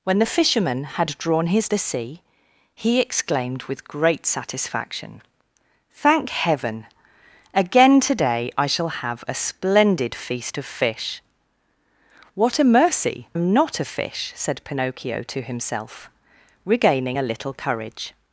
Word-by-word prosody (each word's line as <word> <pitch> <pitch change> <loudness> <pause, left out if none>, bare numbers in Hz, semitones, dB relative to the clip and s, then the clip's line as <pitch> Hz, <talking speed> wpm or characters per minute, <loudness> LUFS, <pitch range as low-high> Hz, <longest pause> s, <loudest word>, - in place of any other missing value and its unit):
When 190 +1 +1
the 225 +9 +1
fisherman 190 - +3
had 150 +1 -3
drawn 165 0 +1
his 215 +4 +1
the 210 - 0
sea, 140 - -5 0.5
he 235 +2 +1
exclaimed 130 - -1
with 135 - -8
great 165 +3 0
satisfaction: - - -4 0.7
"Thank 295 -3 +3
Heaven! 120 -9 -1 0.7
Again 255 +9 +7
today 125 - +1
I 140 - +3
shall 165 +4 0
have 120 -6 -6
a - - -4
splendid 190 - +2
feast 125 +3 -6
of 140 - -6
fish!" 110 - -3 1.1
"What 230 +6 +1
a 295 - +4
mercy 245 - +3
am 175 +2 0
not 300 +8 +3
a - - -1
fish!" - - -6
said - - -4
Pinocchio 130 -3 -5
to 135 +2 -7
himself, 120 -2 -7 0.6
regaining 140 - +2
a 135 -2 -1
little 135 +4 -6
courage. 110 -2 -6
160 Hz, 130 wpm, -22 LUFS, -, 1.1 s, Again